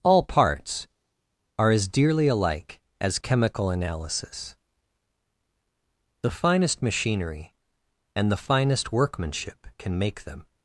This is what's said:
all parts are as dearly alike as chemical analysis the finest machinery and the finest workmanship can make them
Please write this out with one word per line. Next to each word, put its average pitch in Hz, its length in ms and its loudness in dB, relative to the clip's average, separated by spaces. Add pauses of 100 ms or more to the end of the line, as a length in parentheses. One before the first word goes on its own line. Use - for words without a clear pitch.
all 185 200 6
parts - 640 0 (720)
are 110 100 4
as 107 180 4
dearly 151 400 2
alike 92 520 -2 (200)
as 98 200 -2
chemical 113 520 0
analysis 82 840 -6 (1700)
the - 100 -2
finest 175 500 0
machinery 90 720 -4 (640)
and 104 160 2
the 104 60 2
finest 135 560 0
workmanship - 760 -4 (120)
can 90 200 -4
make 98 260 -4
them 78 220 -14 (180)